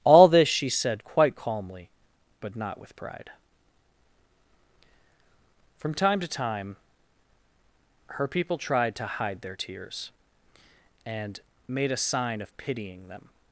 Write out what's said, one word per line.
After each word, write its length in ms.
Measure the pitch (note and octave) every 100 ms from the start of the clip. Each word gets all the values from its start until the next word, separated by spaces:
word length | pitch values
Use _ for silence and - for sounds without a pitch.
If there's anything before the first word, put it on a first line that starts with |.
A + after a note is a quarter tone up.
All 240 | C3 D#3+ F3+
this 200 | E3+ D3+
she 220 | - C3+
said 340 | - B2+ A2
quite 320 | - - D3
calmly, 540 | - - A2 F#2 F#2 F2 _ _ _ _ _
but 160 | G#2+
not 240 | A2 G#2 -
with 180 | - -
pride. 340 | - - - - _ _ _ _ _ _ _ _ _ _ _ _ _ _ - _ _ _ _ _ _ _ _ _
From 160 | D3+
time 260 | D3+ G3 G3+
to 80 | F3
time 480 | - A#2+ G#2+ G2 G2 _ _ _ _ _ _ _ _ _ _ _ _ -
her 140 | - C#3
people 300 | F3+ E3+ E3
tried 360 | - C3 A#2 -
to 100 | G#2+
hide 340 | - G#2+ G2
their 160 | F#2
tears, 560 | F#2+ - F#2+ F#2+ - - _ _ _ _ - - _ _ _ -
and 340 | A2 G#2 F#2+ _ _ -
made 240 | B2+ C#3
a 40 | B2+
sign 460 | - C3+ B2 A2
of 140 | G2+ -
pitying 520 | - A#2 G2+ F#2 F#2
them. 180 | G2 - _ _